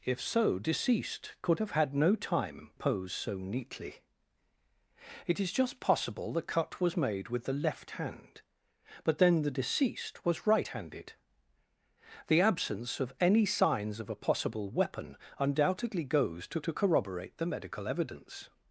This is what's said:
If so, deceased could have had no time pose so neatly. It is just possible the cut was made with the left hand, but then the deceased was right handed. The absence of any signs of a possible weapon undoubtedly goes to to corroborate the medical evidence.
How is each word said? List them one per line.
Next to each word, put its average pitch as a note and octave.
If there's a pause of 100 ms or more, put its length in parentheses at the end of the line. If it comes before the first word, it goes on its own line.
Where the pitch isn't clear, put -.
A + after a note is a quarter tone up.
If B2+
so, F3
deceased -
could E3
have G#3+
had D3
no D3+
time D#2
pose F#2+
so G2+
neatly. F#2+ (1200)
It F3
is F#3
just -
possible A2+
the D#3+
cut -
was F3
made G#2+
with A#2+
the C3+
left D3
hand, - (640)
but D#3
then F3
the D3
deceased -
was E3+
right G#3
handed. - (1120)
The D#3+
absence B2
of B2+
any G3+
signs A2
of G#2+
a G#2+
possible A2
weapon C#3+ (200)
undoubtedly D3+
goes G#2+
to D#3+
to D#3+
corroborate G2+
the E3+
medical G#2+
evidence. C3+ (220)